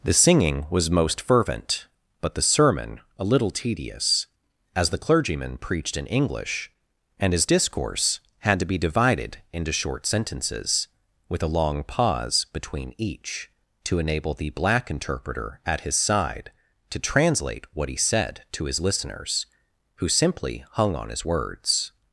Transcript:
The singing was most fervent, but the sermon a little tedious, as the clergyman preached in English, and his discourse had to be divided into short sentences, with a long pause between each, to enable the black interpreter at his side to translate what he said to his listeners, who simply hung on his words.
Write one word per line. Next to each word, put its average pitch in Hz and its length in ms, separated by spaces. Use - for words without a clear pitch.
The 90 100
singing 85 580
was 85 180
most 82 320
fervent, - 640
but 82 120
the - 80
sermon 69 600
a 101 40
little 107 280
tedious, - 760
as 90 140
the - 80
clergyman 76 640
preached - 360
in 71 120
English, 107 640
and 95 140
his 85 120
discourse - 800
had 98 220
to 90 40
be 92 120
divided 85 600
into 80 220
short - 340
sentences, - 800
with 87 140
a 80 100
long 76 300
pause 65 720
between - 440
each, - 540
to 90 160
enable 78 360
the 76 160
black 104 380
interpreter 65 760
at 80 140
his - 160
side 90 560
to - 80
translate 135 720
what 73 160
he 65 80
said - 460
to - 140
his 69 140
listeners, - 680
who 87 140
simply 67 520
hung 104 220
on 57 140
his - 180
words. - 680